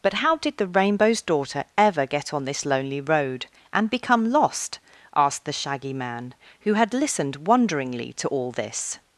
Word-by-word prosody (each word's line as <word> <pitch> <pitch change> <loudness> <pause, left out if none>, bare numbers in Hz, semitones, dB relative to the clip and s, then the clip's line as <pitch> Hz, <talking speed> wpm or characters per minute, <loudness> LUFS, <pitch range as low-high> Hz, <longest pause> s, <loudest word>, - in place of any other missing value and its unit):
"But 195 0 +3
how 315 +9 +3
did 300 -4 -3
the 210 - 0
Rainbow's 205 +4 +3
Daughter 140 -4 -2
ever 200 -10 +4
get 145 +2 -4
on 145 -2 -3
this 140 +2 -4
lonely 135 0 -1
road, 140 -4 0 0.3
and 200 +3 +2
become 235 -1 +2
lost?" 300 - +1 0.4
asked 140 -1 +2
the 150 - -5
shaggy 140 -1 -4
man, 125 -1 -8 0.3
who 210 0 +1
had 225 0 +3
listened 160 - -2
wonderingly 145 - +2
to - - -3
all 125 -3 -3
this. - - -5
150 Hz, 170 wpm, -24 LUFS, 135-215 Hz, 0.4 s, ever